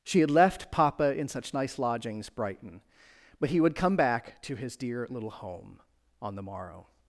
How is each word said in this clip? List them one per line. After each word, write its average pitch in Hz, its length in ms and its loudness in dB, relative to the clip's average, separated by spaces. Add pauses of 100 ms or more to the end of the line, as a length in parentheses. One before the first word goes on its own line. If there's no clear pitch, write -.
She - 160 4
had 151 120 6
left 175 400 4
papa 147 460 2
in 151 100 -4
such - 260 -8
nice 135 260 -4
lodgings 117 500 -4
Brighton; 98 520 -8 (580)
but 139 100 0
he 170 100 4
would 160 160 4
come 185 200 2
back 123 480 0
to 139 120 -8
his 120 220 -8
dear 120 320 -4
little 113 200 -6
home 95 500 -14 (420)
on 98 140 -8
the 98 60 -8
morrow. 92 460 -12 (200)